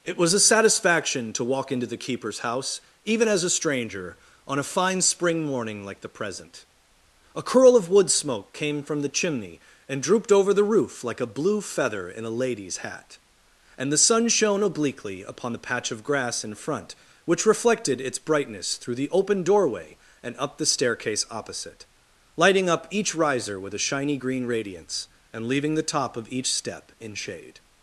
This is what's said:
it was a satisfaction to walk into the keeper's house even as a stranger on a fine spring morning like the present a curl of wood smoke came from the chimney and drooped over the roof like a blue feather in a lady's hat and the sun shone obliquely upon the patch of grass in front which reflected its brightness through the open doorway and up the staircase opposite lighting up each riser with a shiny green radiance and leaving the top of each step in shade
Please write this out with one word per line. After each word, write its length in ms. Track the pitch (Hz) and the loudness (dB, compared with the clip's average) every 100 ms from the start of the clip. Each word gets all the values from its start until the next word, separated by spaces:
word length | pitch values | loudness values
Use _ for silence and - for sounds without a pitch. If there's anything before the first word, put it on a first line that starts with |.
it 140 | - 185 | -8 0
was 160 | 170 | 2
a 60 | 196 | 6
satisfaction 920 | - 220 220 - 185 165 - 139 113 | 6 6 6 4 4 4 2 -4 -4
to 100 | 107 | -4
walk 280 | 120 135 127 | -2 -2 -2
into 140 | 127 | -4
the 180 | 117 117 | -4 -6
keeper's 360 | - 120 113 - | -6 -6 -6 -6
house 420 | 123 120 - - _ _ | -4 -4 -4 -10 _ _
even 220 | 208 220 220 | -2 2 2
as 160 | 202 | 2
a 80 | 175 | 0
stranger 680 | - 160 131 113 98 90 - _ _ - | 0 0 -2 -4 -8 -12 -16 _ _ -6
on 100 | 139 | -4
a 140 | 135 | -2
fine 300 | 190 185 190 | 0 0 2
spring 440 | - - 175 165 | 0 2 0 0
morning 400 | 151 131 110 104 | -2 -4 -4 -8
like 160 | 98 95 | -12 -12
the 80 | - | -14
present 560 | - 104 90 82 - _ _ _ _ _ _ _ | -10 -10 -10 -16 -20 _ _ _ _ _ _ _
a 80 | - | -12
curl 320 | - 247 262 | 4 10 10
of 120 | 247 170 | 10 6
wood 220 | 202 185 | 4 6
smoke 420 | - 147 110 - | 2 0 -6 -8
came 300 | - 151 147 | -6 -4 -4
from 200 | 143 151 | -4 -4
the 140 | 143 | -2
chimney 440 | - 185 131 95 80 - _ - | -2 -2 -4 -8 -16 -20 _ -8
and 140 | 135 | -6
drooped 300 | 127 220 - | 2 2 6
over 240 | 202 190 | 4 6
the 80 | 196 | 2
roof 400 | 208 220 120 - | 4 4 2 -4
like 180 | 120 107 | -8 -4
a 60 | 120 | -6
blue 340 | 107 175 214 | -2 0 0
feather 480 | - - 131 104 90 | -2 -2 -2 -2 -8
in 160 | 110 | -10
a 60 | 113 | -6
lady's 460 | 117 127 110 92 - | -2 -2 -4 -8 -10
hat 420 | 110 92 _ - _ _ _ _ _ - | -10 -14 _ -20 _ _ _ _ _ -8
and 160 | 135 | -2
the 40 | 147 | 2
sun 300 | - 226 233 | 4 4 2
shone 360 | - 214 202 | 2 2 2
obliquely 580 | 208 151 147 - 104 95 | 0 0 -2 -2 -12 -12
upon 320 | 110 - 123 | -12 -10 -8
the 140 | 117 | -8
patch 260 | - 123 - | -6 -4 -4
of 140 | 113 | -8
grass 400 | 107 143 120 113 | -2 -2 -2 -4
in 100 | 110 | -8
front 400 | 104 - 135 - - _ _ | -10 -6 -6 -8 -20 _ _
which 200 | - 170 | -2 2
reflected 560 | 220 208 233 220 - 123 | 4 4 4 2 0 -2
its 180 | 131 - | -4 -8
brightness 580 | - 151 135 101 - - | 0 0 0 -8 -8 -8
through 180 | - | -6
the 160 | 123 143 | -4 0
open 320 | 180 190 196 | 0 2 0
doorway 540 | 165 208 165 98 76 - _ _ | 4 4 4 -2 -10 -20 _ _
and 140 | 120 120 | -12 -6
up 200 | 131 - | -8 -2
the 80 | 151 | -2
staircase 600 | - 123 113 120 104 - | 2 0 0 -4 -4 -6
opposite 580 | 113 - - - - - _ _ _ _ - | -10 -10 -12 -14 -18 -20 _ _ _ _ 4
lighting 320 | 180 190 185 | 4 6 2
up 180 | 160 - | 0 0
each 280 | 196 190 156 | -4 -2 0
riser 420 | 151 131 101 98 | 0 0 -4 -8
with 160 | 98 | -8
a 40 | 101 | -4
shiny 380 | - 139 143 139 | -2 -2 -2 -2
green 300 | 127 131 120 | -2 -4 -2
radiance 600 | 117 104 87 80 - - _ _ | -4 -4 -12 -10 -10 -10 _ _
and 160 | 113 113 | -8 -2
leaving 260 | 139 151 | 0 0
the 80 | 156 | -2
top 320 | 156 151 123 | -2 -2 -4
of 160 | 120 110 | -6 -8
each 220 | 127 127 | -6 -4
step 400 | - - 82 - _ | -4 -6 -12 -16 _
in 140 | 113 | -14
shade 440 | 101 - 85 62 - _ _ | -12 -10 -12 -16 -20 _ _